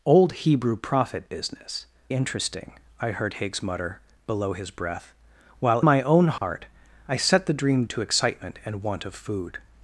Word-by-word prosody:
"Old 175 +3 +8
Hebrew 125 -7 +2
prophet 100 - -1
business! - - -7 0.3
Interesting," 130 0 -3 0.3
I - - -2
heard - - -3
Higgs 100 -1 -4
mutter 90 -3 -6 0.2
below 100 -3 -2
his 95 0 -9
breath, 85 -3 -7 0.5
while 120 -2 +3
my 145 -4 +7
own 165 +5 +6
heart 155 - -4 0.4
I - - -1
set 190 0 +5
the 165 - +2
dream 135 -3 +2
to - - -5
excitement - - 0
and 105 -2 -7
want 105 -2 -4
of 95 - -10
food. 95 -5 -7
115 Hz, 160 wpm, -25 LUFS, 100-145 Hz, 0.5 s, Old